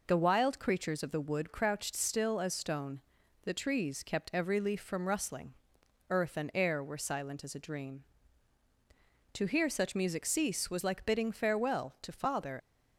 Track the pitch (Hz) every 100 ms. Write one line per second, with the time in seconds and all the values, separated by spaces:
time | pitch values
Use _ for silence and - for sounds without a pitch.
0 | - 175 175 202 262 - - 185 - 156
1 | 151 156 147 147 156 - 214 208 - -
2 | - 220 220 220 185 - - 147 139 135
3 | _ _ _ _ - 180 277 269 156 135
4 | - 160 - 180 175 208 202 208 - 190
5 | 185 202 - 131 143 - _ _ _ _
6 | _ 185 165 - 151 - 180 151 143 147
7 | - 143 139 143 139 143 - 147 135 135
8 | - _ _ _ _ _ _ _ _ _
9 | _ _ _ - 196 302 311 - 190 196
10 | 185 160 - - 294 170 - 180 185 190
11 | - 220 226 - 220 214 247 202 131 -
12 | - - 269 262 143 131 _ _ _